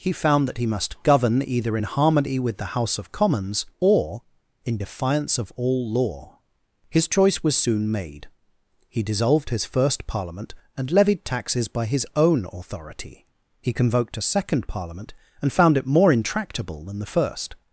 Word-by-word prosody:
He 185 - -1
found 145 -4 +2
that 125 - -8
he 120 - -2
must 105 -5 -3
govern 130 -3 +4
either 120 -4 -2
in 110 - -2
harmony 140 +2 +2
with 120 -2 -2
the - - -7
House 115 -5 -1
of 105 - -11
Commons 105 - 0
or 185 - +2 0.4
in 115 -3 -3
defiance 130 +8 -1
of 105 -6 -6
all 125 -2 -1
law. 110 - -3 0.5
His 160 0 +3
choice 195 0 +3
was 150 -4 +2
soon 110 -6 +1
made. 80 -9 -6 0.6
He 115 - -3
dissolved 115 +9 +1
his 115 -4 -2
first 135 +1 0
Parliament, 100 0 -7 0.2
and 135 +4 -5
levied 205 -1 +4
taxes 125 -2 -2
by 115 +1 -4
his 135 +1 -1
own 155 - +4
authority. 90 -3 -13 0.4
He 125 - -2
convoked 120 -1 0
a 110 +2 0
second 165 - -1
Parliament, 90 +5 -10 0.3
and 140 -2 0
found 165 -5 +6
it 130 - -5
more 165 +6 +6
intractable 115 - -3
than 100 +4 -10
the 105 0 -9
first. - - -2
125 Hz, 170 wpm, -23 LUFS, 105-145 Hz, 0.6 s, found